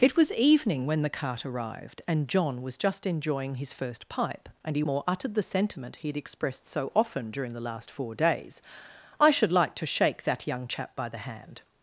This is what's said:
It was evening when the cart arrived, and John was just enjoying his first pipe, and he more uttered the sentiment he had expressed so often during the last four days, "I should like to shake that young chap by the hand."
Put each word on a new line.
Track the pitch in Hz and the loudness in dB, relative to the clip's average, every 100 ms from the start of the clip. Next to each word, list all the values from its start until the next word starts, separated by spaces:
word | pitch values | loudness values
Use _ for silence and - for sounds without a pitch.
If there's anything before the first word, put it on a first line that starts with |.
It | 262 | 6
was | - 311 | 6 4
evening | - 277 302 226 139 131 | 4 6 6 4 0 2
when | 156 | 2
the | 147 | 0
cart | - 139 120 | -2 -4 -4
arrived, | 139 123 113 92 - - - | -4 -4 -4 -8 -14 -10 0
and | 160 139 | 0 4
John | 190 156 123 | 2 2 -2
was | 127 | -8
just | - 196 - | 0 0 0
enjoying | 196 165 156 139 135 | -4 -2 -2 -2 -2
his | 131 135 | -4 -8
first | - 127 113 - | -6 -8 -8 -10
pipe, | - 165 - - - | -4 -2 -4 -12 -12
and | - | -4
he | 147 | -2
more | 147 139 - | 0 0 -2
uttered | 185 240 | -2 -2
the | 208 | -2
sentiment | - 185 208 - 123 - | 0 0 -2 -4 -10 -6
he | 151 | -6
had | 147 | -6
expressed | - - 143 - - | -8 -4 -4 -4 -6
so | 151 135 208 | -4 2 2
often | 233 - 113 | 2 -2 -4
during | 131 123 | -4 -6
the | 117 | -4
last | 120 113 - | -6 -6 -10
four | - 120 | -6 -6
days, | 113 165 135 - - - - - - - - | 2 2 2 -6 -16 -16 -20 -20 -20 -20 4
"I | 302 | 6
should | 285 185 | 6 4
like | 180 156 | 4 2
to | - | -2
shake | 151 - 170 - | -4 2 2 2
that | - 127 - | -2 -2 -2
young | 127 123 | -4 -4
chap | - 127 - | -6 -6 -6
by | 120 | -8
the | 110 | -6
hand." | 127 110 - 117 _ _ | -10 -10 -14 -18 _ _